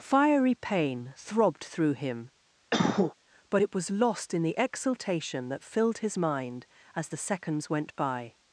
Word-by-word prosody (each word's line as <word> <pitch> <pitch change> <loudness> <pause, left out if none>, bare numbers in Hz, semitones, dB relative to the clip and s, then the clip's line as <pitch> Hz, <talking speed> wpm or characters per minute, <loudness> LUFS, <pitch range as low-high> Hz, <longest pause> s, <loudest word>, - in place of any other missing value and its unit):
Fiery 275 -2 +5
pain 135 - -2
throbbed 205 - +2
through 155 -3 +1
him, 125 -3 -6 1.2
but 200 - +5
it 205 - +2
was 185 -2 -2
lost 215 -1 +1
in 170 - +2
the 165 +3 0
exultation 190 - -1
that 135 - -6
filled 225 0 +1
his 215 -3 -3
mind 135 -8 -2 0.3
as 165 -2 -4
the 160 - -7
seconds 160 -4 -3
went 150 -1 -2
by. 125 -5 -3
165 Hz, 150 wpm, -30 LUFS, 135-215 Hz, 1.2 s, Fiery